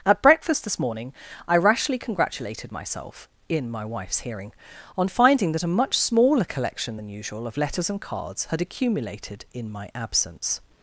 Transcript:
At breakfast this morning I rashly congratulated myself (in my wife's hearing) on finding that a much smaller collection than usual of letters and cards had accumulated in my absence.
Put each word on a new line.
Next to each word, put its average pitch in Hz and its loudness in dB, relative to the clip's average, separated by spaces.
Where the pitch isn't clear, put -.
At - 4
breakfast 311 6
this - -6
morning 120 -4
I 175 4
rashly 226 4
congratulated - -4
myself - -10
(in 143 -2
my 110 -6
wife's 110 -6
hearing) 107 -8
on 185 2
finding 247 4
that 160 0
a 170 0
much 226 2
smaller 240 4
collection - -4
than 107 -10
usual 107 -8
of - -8
letters 147 -2
and 202 -4
cards 92 -6
had 160 -2
accumulated 123 -2
in 113 -6
my 104 -10
absence. - -4